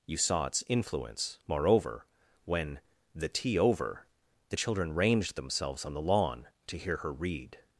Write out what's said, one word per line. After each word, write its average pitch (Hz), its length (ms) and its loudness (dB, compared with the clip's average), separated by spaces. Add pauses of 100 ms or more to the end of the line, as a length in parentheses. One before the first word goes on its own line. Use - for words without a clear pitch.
You 80 100 -4
saw 82 280 2
its - 220 -4
influence, 69 680 -4 (120)
moreover, 78 580 4 (380)
when, 78 360 -2 (340)
the 80 140 -4
tea 110 300 0
over, 95 480 2 (420)
the 101 80 -4
children 95 400 -2
ranged 101 420 4
themselves 67 480 -4
on 73 100 -8
the 76 80 -4
lawn 78 460 2 (180)
to 90 120 -10
hear 85 200 -4
her 78 140 -6
read. 78 460 -6 (220)